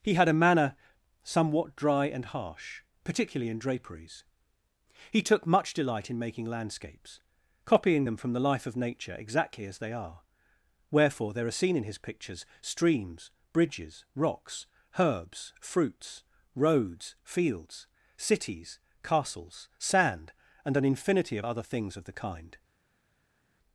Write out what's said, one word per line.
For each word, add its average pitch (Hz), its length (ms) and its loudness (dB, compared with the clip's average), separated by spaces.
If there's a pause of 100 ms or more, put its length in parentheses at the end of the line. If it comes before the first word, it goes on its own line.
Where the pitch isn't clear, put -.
He 208 120 4
had 190 120 6
a 160 60 6
manner 160 420 6 (480)
somewhat 160 520 2
dry 143 320 2
and 127 180 -6
harsh, - 560 -10 (220)
particularly 131 460 -2
in 110 100 -4
draperies. 110 640 -8 (880)
He 220 100 4
took - 240 4
much 175 280 2
delight 120 360 -2
in 117 100 -4
making 117 260 -4
landscapes, - 760 -10 (440)
copying 160 420 4
them 113 100 -2
from 120 180 -4
the 120 60 0
life 135 260 0
of 120 120 -6
nature 120 420 -6
exactly 110 460 -4
as 98 140 -12
they 110 120 -8
are; 92 300 -10 (680)
wherefore 139 440 4
there 117 140 -2
are 113 120 -4
seen 185 160 2
in 131 80 0
his 101 140 -8
pictures - 480 -14 (160)
streams, 107 680 -2 (200)
bridges, 143 540 -2 (100)
rocks, - 520 -4 (300)
herbs, 110 600 -2
fruits, - 640 -2 (320)
roads, 131 720 2
fields, 120 600 -2 (280)
cities, - 640 -4 (240)
castles, 98 640 -4 (120)
sand, 107 520 0 (320)
and 139 140 0
an 135 80 4
infinity 139 520 2
of 101 80 -4
other 117 200 -4
things 107 340 -6
of 95 80 -14
the 98 80 -12
kind. 82 460 -10 (1160)